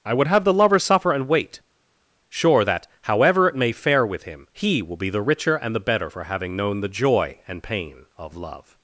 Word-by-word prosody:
"I 115 +2 -2
would 140 +3 +2
have 205 +4 +3
the 195 -1 +3
lover 200 0 +5
suffer 185 -1 +2
and 135 -4 -3
wait; 160 - -1 0.7
sure - - +3
that, - - -2 0.2
however 185 0 +4
it 135 - -4
may 120 -3 0
fare 140 +1 +2
with 100 - -8
him, 75 -3 -16
he 205 -6 -1
will 85 0 -11
be 95 +1 -4
the 105 +1 -3
richer 155 +4 0
and 115 -7 -6
the 115 - -2
better 95 - -2
for - - -12
having 95 -1 -7
known 100 0 -3
the 100 - -4
joy 125 +8 0
and 90 -3 -12
pain 80 - -8
of 80 +1 -15
love." 85 -2 -15
115 Hz, 225 wpm, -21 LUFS, -, 0.7 s, lover